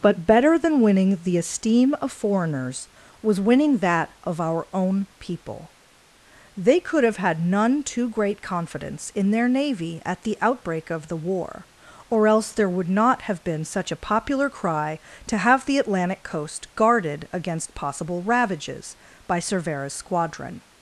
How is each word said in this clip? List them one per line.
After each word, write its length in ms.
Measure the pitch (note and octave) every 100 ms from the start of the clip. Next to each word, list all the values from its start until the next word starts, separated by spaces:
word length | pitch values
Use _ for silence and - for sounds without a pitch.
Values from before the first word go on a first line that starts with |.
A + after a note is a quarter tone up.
But 240 | G#3 G3+
better 320 | E3 A3 D4 E4
than 240 | E4 D4
winning 380 | A3 F#3+ F#3+ F#3
the 140 | F3 F3
esteem 580 | E3+ - A3 A#3 C4 D4
of 100 | C4
foreigners 760 | - G#3+ G3 E3 C#3 B2+ B2+ - - - -
was 180 | G#3+ G3
winning 380 | G3+ B3+ D4+ A#3+
that 320 | F3+ E3+ D#3 -
of 180 | - E3
our 260 | E3 E3 -
own 340 | F#3+ F#3 G3 G3 _
people. 520 | - E3+ - G#2+ D#3+ _ _ _ _ _ _ - - -
They 220 | F#3 E4+
could 240 | - D#4+
have 140 | A#3 G#3
had 280 | F#3 D#3+
none 380 | E3+ G3 A3+ C#4+
too 260 | C4+ A#3+ A#3+
great 320 | G#3+ G3+ F#3+
confidence 680 | - F3+ E3+ C#3+ C#3 D3 -
in 200 | - G3
their 160 | A3 B3
navy 540 | B3+ D4 G#3 E3+ E3
at 200 | - F#3
the 140 | A3 -
outbreak 480 | A3 B3+ F3+ D#3+ -
of 180 | E3 D3+
the 80 |
war, 520 | E3 E3 F#3 - - - _ - - -
or 180 | A3+ G#3+
else 240 | A3 G#3+
there 180 | - G3
would 200 | F3+ F3
not 340 | G3 A#3 -
have 200 | - F3+
been 200 | F#3 D#3
such 280 | D#3+ G3 F3+
a 100 | D#3+
popular 480 | - G#3+ - C4+ C#4
cry 520 | - F#3+ D#3 D3+ D#3 - - -
to 100 | G#3+
have 280 | G#3+ C4
the 120 | - C#4
Atlantic 460 | A3 F#3+ F3+ G3
coast 500 | - D#3+ D3+ - -
guarded 520 | - A3 A#3 E3 D3 -
against 420 | F3+ E3+ D#3+ -
possible 480 | - C#3+ - E3 F3
ravages 720 | F#3+ A#3+ A3+ E3 - C3 - - - - -
by 120 | F3
Cervera's 540 | - F#3+ E3 C#3+ C#3
squadron. 680 | - - F3+ E3 - - - _ _